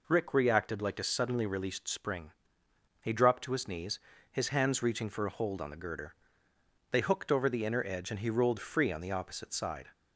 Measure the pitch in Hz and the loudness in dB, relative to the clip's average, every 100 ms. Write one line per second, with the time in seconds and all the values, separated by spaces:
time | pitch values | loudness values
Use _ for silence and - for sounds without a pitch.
0 | _ 165 - 139 123 110 - 107 104 - | _ 2 4 4 6 4 2 -2 -2 -2
1 | - - 123 123 107 95 95 - - - | -4 0 0 0 0 0 -2 -6 -8 -6
2 | - 90 78 _ _ _ _ _ _ _ | -4 -6 -8 _ _ _ _ _ _ _
3 | 117 110 123 127 - 127 - 85 90 - | -6 6 6 6 -4 -4 -4 -6 -6 -10
4 | - - _ - 123 139 135 131 120 110 | -14 -20 _ -4 -2 2 2 2 0 0
5 | 110 - 104 - 110 95 73 78 87 78 | -4 -2 -4 -2 -4 -4 -6 -8 -8 -8
6 | 76 _ _ _ _ _ _ _ _ 127 | -10 _ _ _ _ _ _ _ _ 0
7 | - 190 - 139 131 120 107 120 98 92 | 2 0 2 2 2 0 0 0 -2 -4
8 | 92 104 113 110 123 117 - - 127 80 | -4 -4 0 2 2 2 -2 0 0 0
9 | 90 95 90 - - - 95 73 65 _ | -4 -4 -4 -12 -8 -6 -6 -6 -12 _
10 | _ | _